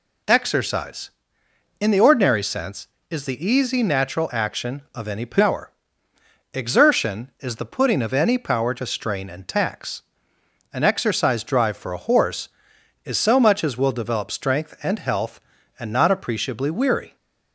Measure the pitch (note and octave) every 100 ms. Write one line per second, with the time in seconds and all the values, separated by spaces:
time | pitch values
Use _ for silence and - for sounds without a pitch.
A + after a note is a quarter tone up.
0 | _ _ - A3+ - C#3 A2+ F#2+ C#2+ -
1 | - _ _ _ _ _ _ _ G#3+ G3
2 | A#3+ C4 E3 A2 G2+ G2+ F2 - - _
3 | _ D#3 C#3 B2+ F3 C4 B3+ B3+ G#3+ C3+
4 | C3+ - D#3+ A#2 G#2+ - B2 C#3+ - -
5 | G#2+ G#2 B2 - G#3 F2+ - _ _ _
6 | _ _ _ _ _ C3+ A#2 F3 C4+ -
7 | A2 G2+ B2+ _ C3 A2+ A2 - C4 E3+
8 | A2+ C3 F3+ B3 - A#2+ A#2 B2+ B2 -
9 | A2+ G2 F#2 F2 F#2+ G3+ F3+ - - -
10 | _ _ _ _ _ _ _ C3+ D#3+ G#3+
11 | A3+ - C3+ A#2 - B2+ A2+ G#2 F#2+ F2+
12 | - A#3+ F#2+ - - _ _ _ _ _
13 | - - - C4 A3+ G3 D3+ A#2 C3+ A#2+
14 | A2 A2+ G2+ - C#3 C3+ D#3 - D3+ G#3
15 | C3 G2+ A2+ - _ _ _ _ A2+ A#2
16 | E3 F#3+ - A2 - A#2 C#3 E3+ C4+ C#3+
17 | - _ _ _ _